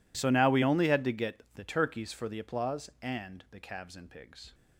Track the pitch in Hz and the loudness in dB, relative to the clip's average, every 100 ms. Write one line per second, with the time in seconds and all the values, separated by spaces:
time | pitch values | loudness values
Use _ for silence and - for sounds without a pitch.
0 | _ - 131 127 135 135 131 156 165 143 | _ -2 2 6 6 6 4 4 4 4
1 | 127 113 110 - - - 98 160 156 117 | 2 -2 -4 -6 -18 -14 -6 -2 0 -2
2 | 107 - 113 110 110 120 123 147 - _ | -10 -8 -6 -6 -6 -4 -2 -4 -10 _
3 | 123 127 95 92 - 101 - 95 90 92 | -8 -6 -8 -16 -18 -20 -12 -12 -12 -16
4 | 87 78 62 - - _ _ | -16 -18 -20 -20 -20 _ _